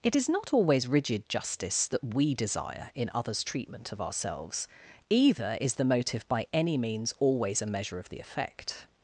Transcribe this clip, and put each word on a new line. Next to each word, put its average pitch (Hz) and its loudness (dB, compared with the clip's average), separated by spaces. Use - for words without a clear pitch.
It 240 2
is 277 2
not 381 0
always 147 6
rigid 127 2
justice - -2
that - -2
we 143 2
desire 80 -4
in 120 -2
other's 117 -4
treatment - -8
of 98 -10
ourselves, 82 -6
either 214 4
is 135 0
the 135 0
motive 123 2
by 113 0
any 160 2
means 113 -2
always 123 2
a 110 -4
measure 98 -4
of 90 -10
the - -12
effect. - -10